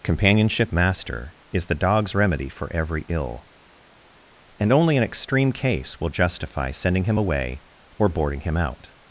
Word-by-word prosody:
Companionship 105 +5 +3
master 85 -8 -1 0.2
is - - -1
the - - -1
dog's 105 +1 +1
remedy 85 -10 +1
for - - -9
every 80 -2 -3
ill, 65 -7 -5 1.1
and 105 +2 +2
only 155 +3 +5
an 125 - +4
extreme 135 +4 +1
case 125 - -2
will - - -2
justify 65 -1 -1
sending 90 +5 0
him 110 0 +1
away 70 -10 -2 0.4
or 105 -2 +3
boarding 75 -5 -3
him 80 0 -3
out. 80 -7 -4
90 Hz, 150 wpm, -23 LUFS, 75-110 Hz, 1.1 s, only